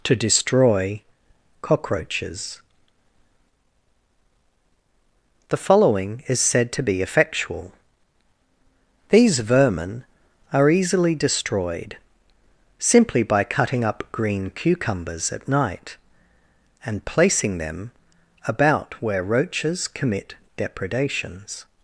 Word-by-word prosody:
To 135 Hz, -, +4 dB
Destroy 105 Hz, -2 st, +3 dB, 0.6 s
Cockroaches. -, -, -3 dB, 2.9 s
The -, -, -1 dB
following 115 Hz, -, +3 dB
is 125 Hz, -3 st, 0 dB
said 120 Hz, -1 st, +3 dB
to 145 Hz, -, -3 dB
be 95 Hz, -7 st, -1 dB
effectual: 95 Hz, -, -1 dB, 1.4 s
These 210 Hz, -, +6 dB
vermin 120 Hz, -3 st, +1 dB, 0.5 s
are 140 Hz, +2 st, +5 dB
easily 175 Hz, -1 st, +2 dB
destroyed, 100 Hz, -, -3 dB, 0.8 s
simply 225 Hz, -, +4 dB
by 100 Hz, -1 st, +2 dB
cutting 125 Hz, +2 st, -1 dB
up 105 Hz, -, -3 dB
green 100 Hz, -4 st, -4 dB
cucumbers 90 Hz, -, -3 dB
at -, -, -11 dB
night, 140 Hz, -3 st, -2 dB, 0.9 s
and 105 Hz, -4 st, -7 dB
placing 160 Hz, -, +2 dB
them 85 Hz, +8 st, -9 dB, 0.6 s
about -, -, +1 dB
where 100 Hz, -5 st, -2 dB
roaches 145 Hz, -, -1 dB
commit 115 Hz, -10 st, -5 dB, 0.2 s
depredations. 110 Hz, -3 st, -5 dB
115 Hz, 85 wpm, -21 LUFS, 100-140 Hz, 2.9 s, These